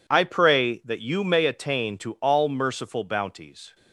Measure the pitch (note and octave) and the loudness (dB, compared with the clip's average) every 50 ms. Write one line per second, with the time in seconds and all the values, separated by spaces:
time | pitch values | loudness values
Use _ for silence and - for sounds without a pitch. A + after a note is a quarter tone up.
0 | _ _ C#3+ E3 F3+ F3+ - - F3 D#3+ D3 C3+ B2 A#2+ A#2 - _ A#2 A2+ - | _ _ 2 2 2 2 2 4 6 6 6 6 2 0 -2 -6 _ -6 -6 -6
1 | A2 B2 D#3+ G3 G3+ F#3 F3 E3 D#3+ C#3+ B2+ - - C#3+ C#3 B2+ A#2 G#2+ G#2 G2 | -4 -4 -2 -2 0 2 2 2 2 0 -2 -4 -6 -4 -4 -2 -2 -4 -6 -8
2 | - A#2 G#2+ _ - C#3 C#3+ D3 D3+ D3 C#3 C3 C3+ C3 B2 - B2 - - A#2+ | -10 -10 -8 _ 0 2 2 2 2 0 -2 -2 -2 -4 -4 -6 -12 -8 -8 -8
3 | G#2 F2+ G#2+ G#2 G2+ F#2 _ - D#2+ C#2+ C#2 - - - _ _ _ _ | -6 -4 -4 -4 -4 -6 _ -16 -20 -20 -20 -20 -20 -20 _ _ _ _